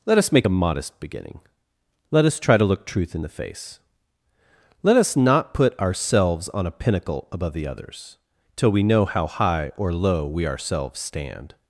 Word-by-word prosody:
Let 220 - +3
us 205 - +4
make 130 -7 +5
a - - +3
modest 85 -6 -2
beginning; - - -13 0.7
let 155 0 +6
us 155 -1 +2
try 125 -7 +5
to 105 - +3
look 100 0 -1
truth 90 -4 -4
in 80 - -6
the 75 - -12
face. - - -11 1.0
Let 215 +5 +6
us 225 -11 +4
not 130 0 +3
put 130 -4 +2
ourselves 90 -2 0
on 100 -3 -4
a 85 -1 -9
pinnacle - - -3
above 85 -3 -5
the 80 -2 -6
others 65 - -14 0.4
till 110 - +3
we 100 0 +2
know 105 -1 +4
how - - -2
high 80 -5 -1
or 90 -4 -3
low 85 -4 0
we 80 +3 -4
ourselves 70 -4 -5
stand. 70 -2 -10
95 Hz, 185 wpm, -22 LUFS, 85-115 Hz, 1.0 s, let